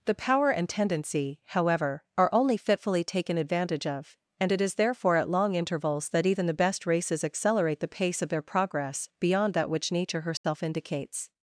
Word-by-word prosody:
The 215 -2 +2
power 265 +5 +3
and 175 -10 +1
tendency, 155 -6 -2
however, 165 -6 0
are 185 -1 +6
only 240 +1 +4
fitfully 200 -3 +1
taken 175 -1 -2
advantage 165 0 -1
of, 140 -1 -6 0.2
and 190 0 +1
it 195 - +2
is 195 -2 +1
therefore 215 -5 +2
at 160 -1 +2
long 190 +3 +2
intervals 160 -4 -2
that 165 0 +1
even 190 -1 +2
the 165 - 0
best 180 +2 +1
races 165 -1 +1
accelerate 165 -1 +1
the - - -5
pace 180 -2 -1
of - - -3
their 160 -2 -1
progress 150 -6 -2
beyond 195 +3 +2
that 160 -3 0
which 160 +1 -1
nature 175 -1 -1
herself 160 -1 -3
indicates. 160 -3 -5
175 Hz, 185 wpm, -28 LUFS, 160-195 Hz, 0.2 s, are